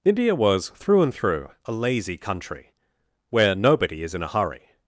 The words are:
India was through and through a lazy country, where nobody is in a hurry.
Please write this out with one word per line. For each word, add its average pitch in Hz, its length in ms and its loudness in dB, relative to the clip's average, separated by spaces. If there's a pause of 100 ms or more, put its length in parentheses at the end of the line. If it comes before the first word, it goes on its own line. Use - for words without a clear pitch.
India 214 300 2
was 101 420 0
through 196 280 2
and 131 100 0
through 78 360 -4 (160)
a 117 80 -8
lazy 113 440 -4
country, - 540 -10 (600)
where 107 220 4
nobody 95 480 0
is 82 140 -8
in 85 80 -6
a 80 60 -8
hurry. 85 400 -4 (200)